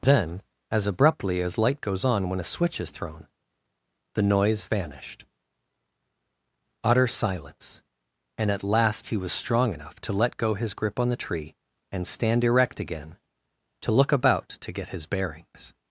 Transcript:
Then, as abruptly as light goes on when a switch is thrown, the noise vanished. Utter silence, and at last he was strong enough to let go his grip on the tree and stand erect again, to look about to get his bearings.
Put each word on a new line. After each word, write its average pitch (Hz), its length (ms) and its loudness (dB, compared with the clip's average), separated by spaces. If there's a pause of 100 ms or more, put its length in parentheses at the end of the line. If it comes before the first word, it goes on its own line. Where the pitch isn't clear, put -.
Then, 98 400 2 (300)
as 104 160 2
abruptly 98 540 2
as 87 180 -2
light 123 200 2
goes 95 240 -2
on 104 260 2
when 92 100 0
a 90 60 -4
switch - 340 -2
is 82 100 -4
thrown, 80 380 -10 (880)
the 107 80 2
noise 101 400 4
vanished. - 640 -6 (1600)
Utter 120 240 4
silence, - 760 -6 (540)
and 107 120 2
at 101 140 0
last 110 460 2
he 110 80 0
was 92 140 -2
strong 120 420 0
enough 76 280 -12
to - 120 -4
let 110 240 0
go 110 180 0
his 104 180 -4
grip - 260 -2
on 123 100 2
the 123 80 0
tree 78 380 -6 (360)
and 90 160 -2
stand 117 360 2
erect 123 360 2
again, 80 380 -8 (640)
to - 100 -2
look 135 200 4
about 123 380 2
to - 220 -12
get 90 180 -8
his 82 160 -6
bearings. - 680 -6 (160)